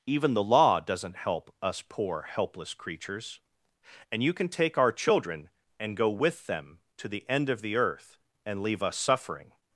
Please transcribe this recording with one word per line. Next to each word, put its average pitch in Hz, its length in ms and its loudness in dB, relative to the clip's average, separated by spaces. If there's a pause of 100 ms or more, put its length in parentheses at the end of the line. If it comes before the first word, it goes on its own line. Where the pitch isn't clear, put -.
Even 143 260 2
the 104 100 4
law 113 360 6
doesn't 90 360 -4
help - 460 -4
us 92 260 -4
poor 90 360 -4
helpless - 500 -6
creatures, - 680 -10 (720)
and 113 120 -2
you 160 100 2
can 180 160 -4
take 165 280 0
our 127 140 6
children 85 580 0 (300)
and 107 180 -6
go 113 120 4
with 117 380 -2
them 76 320 -8 (180)
to - 100 -12
the 104 220 -8
end 139 200 0
of 117 120 -2
the 107 140 -4
earth 107 420 -2 (280)
and 101 160 -6
leave 107 200 -2
us 95 160 -2
suffering. 82 540 -2 (240)